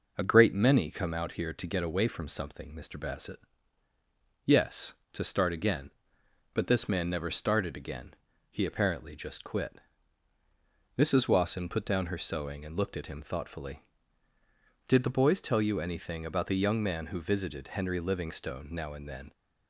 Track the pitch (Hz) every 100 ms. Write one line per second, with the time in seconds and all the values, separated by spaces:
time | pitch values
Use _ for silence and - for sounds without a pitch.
0 | _ - 95 113 117 98 120 139 76 -
1 | 87 82 85 - 82 80 85 92 85 87
2 | 110 - 76 - 71 - 69 78 - 73
3 | 73 67 - - _ _ _ _ _ _
4 | _ _ _ _ - 143 76 - - -
5 | _ - 92 - 90 85 101 80 69 _
6 | _ _ _ _ _ - 95 120 - 95
7 | 87 87 82 - - 107 90 76 73 65
8 | 62 - _ _ _ - 90 - 98 78
9 | - 78 76 - - 104 80 - _ _
10 | _ _ _ _ _ _ _ _ _ -
11 | 143 135 - 98 87 - 87 110 - 98
12 | 87 85 - 78 71 71 76 82 101 78
13 | 73 73 73 87 - - 69 69 _ _
14 | _ _ _ _ _ _ _ _ - 127
15 | 131 131 135 190 - 110 107 98 87 85
16 | - 82 80 87 87 95 101 113 104 82
17 | 80 92 80 101 90 73 - - 95 90
18 | 85 90 82 - - 65 76 82 78 73
19 | 71 67 67 _ _ _